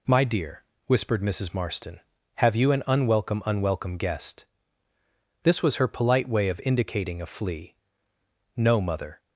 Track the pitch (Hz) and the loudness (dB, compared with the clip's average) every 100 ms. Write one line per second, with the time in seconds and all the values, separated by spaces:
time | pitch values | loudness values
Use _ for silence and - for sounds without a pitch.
0 | - 127 135 107 78 - _ _ - 123 | 4 2 4 -2 -4 -10 _ _ 0 0
1 | - 107 101 95 92 95 87 - 87 87 | 2 0 0 -2 -4 -4 -4 -6 -8 -16
2 | _ _ _ - 120 107 135 139 - 135 | _ _ _ 0 2 4 2 2 0 0
3 | 123 110 - 107 110 104 98 95 92 90 | 2 2 0 -4 0 0 0 0 -4 -4
4 | 92 78 - - - _ _ _ _ _ | -2 -2 -4 -6 -18 _ _ _ _ _
5 | _ _ _ _ 165 175 160 - 131 - | _ _ _ _ 0 2 0 2 -2 0
6 | 120 131 131 110 98 90 135 123 117 110 | 2 2 2 0 0 -2 0 0 0 -2
7 | 87 85 87 - 98 80 - _ _ _ | -4 -6 -10 -6 -4 -4 -10 _ _ _
8 | _ _ _ _ _ - 113 117 90 78 | _ _ _ _ _ 0 2 2 0 -4
9 | 73 - _ | -8 -14 _